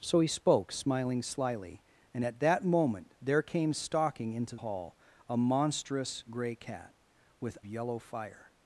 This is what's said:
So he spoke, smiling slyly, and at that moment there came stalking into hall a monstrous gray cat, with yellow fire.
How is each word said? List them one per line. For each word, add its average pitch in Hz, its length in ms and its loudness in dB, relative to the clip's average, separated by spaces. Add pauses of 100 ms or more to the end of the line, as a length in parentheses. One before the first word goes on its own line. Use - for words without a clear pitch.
So - 180 4
he 160 80 6
spoke, 139 440 4
smiling 127 500 -2
slyly, 117 640 -4 (300)
and 120 120 0
at 120 160 -2
that 165 240 4
moment 156 580 2
there 139 200 4
came 156 320 0
stalking 139 600 -2
into 120 220 -4
hall 101 420 -8 (320)
a 120 80 0
monstrous 135 920 0
gray 120 260 -4
cat, 90 400 -14 (440)
with 117 260 -6
yellow 117 340 -4
fire. - 520 -12 (140)